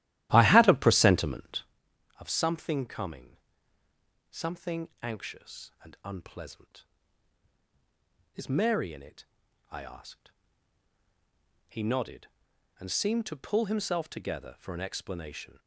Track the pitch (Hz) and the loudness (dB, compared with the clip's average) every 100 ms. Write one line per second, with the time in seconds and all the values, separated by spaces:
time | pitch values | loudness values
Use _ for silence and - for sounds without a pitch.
0 | _ _ _ 113 104 202 214 135 120 - | _ _ _ 6 10 8 8 6 6 6
1 | 104 90 78 64 - - - _ _ _ | 6 6 2 -6 -10 -12 -12 _ _ _
2 | _ - - - 165 165 - 143 123 - | _ -18 -8 -2 0 -2 -2 -2 -2 -4
3 | 92 69 64 - _ _ _ _ _ _ | -6 -6 -16 -20 _ _ _ _ _ _
4 | _ _ _ - 165 175 - 165 165 _ | _ _ _ -8 -6 -6 -6 -6 -6 _
5 | 117 110 - - - - - _ 82 - | -8 -6 -10 -14 -16 -18 -18 _ -20 -14
6 | 101 95 - - 78 - - - _ _ | -10 -10 -10 -14 -14 -16 -20 -20 _ _
7 | _ _ _ _ _ _ _ _ _ _ | _ _ _ _ _ _ _ _ _ _
8 | _ _ _ - - 139 226 208 92 73 | _ _ _ -12 -4 0 0 0 -2 -8
9 | 71 - - _ _ _ _ 73 65 64 | -14 -20 -20 _ _ _ _ -12 -12 -14
10 | - - - _ _ _ _ _ _ _ | -20 -20 -20 _ _ _ _ _ _ _
11 | _ _ _ _ _ _ _ 117 107 127 | _ _ _ _ _ _ _ -4 0 0
12 | 92 65 - _ _ _ _ _ 95 - | -2 -10 -20 _ _ _ _ _ -8 -4
13 | 202 233 214 143 - 214 202 214 - 175 | -2 -2 -4 -10 -2 -2 0 -4 -2 -4
14 | 156 - 98 76 65 - - 85 95 - | -4 -8 -6 -8 -10 -14 -8 -6 -6 -8
15 | - 90 78 71 - 62 | -8 -8 -8 -12 -16 -20